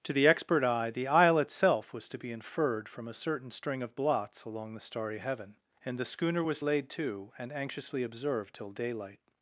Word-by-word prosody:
To 150 - -3
the 140 +1 +7
expert 160 -2 +6
eye 120 -2 +2
the 125 +3 -4
isle 165 +3 +9
itself 150 - +3
was 115 - -9
to - - -6
be 125 - -8
inferred 115 -1 -2
from 120 -1 -11
a 115 - -9
certain 130 -1 -3
string 135 +2 -4
of 120 0 -9
blots 140 -6 0
along 110 -1 -9
the 110 - -11
starry 110 0 -5
heaven. 105 -6 -6 0.3
And 125 -1 -5
the 125 - -1
schooner 170 +7 0
was 150 -2 -1
laid 145 -2 +1
to 100 - -5
and 120 +1 -9
anxiously 140 -2 -4
observed 115 -3 -4
till 100 - -10
daylight. 105 -3 -6
125 Hz, 205 wpm, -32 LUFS, 110-145 Hz, 0.3 s, isle